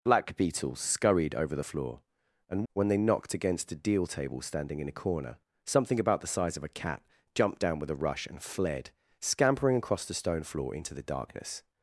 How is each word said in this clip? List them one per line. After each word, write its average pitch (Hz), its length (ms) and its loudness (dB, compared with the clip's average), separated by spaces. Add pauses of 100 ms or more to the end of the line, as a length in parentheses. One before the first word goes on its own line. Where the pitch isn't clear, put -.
Black 120 320 4
beetles 78 440 0
scurried 90 560 4
over 71 200 0
the 71 80 -2
floor, 67 420 -6 (440)
and 101 260 -2
when 101 140 2
they 101 100 4
knocked 107 360 2
against 90 380 -2
a - 40 -4
deal 92 300 2
table 65 360 -6
standing 73 380 -4
in 71 80 -4
a 71 40 -6
corner, 73 460 -4 (280)
something 127 320 2
about 104 220 2
the 87 80 -10
size 87 280 -2
of 73 80 -8
a 76 40 -8
cat - 340 -6 (320)
jumped - 240 2
down 82 220 0
with 76 100 -6
a 76 60 -2
rush 71 320 -2
and - 160 -12
fled, 78 480 -2 (280)
scampering 135 560 4
across 107 300 0
the - 80 -6
stone 82 300 -2
floor 67 320 -4
into 76 180 -8
the 67 80 -10
darkness. - 640 -8 (180)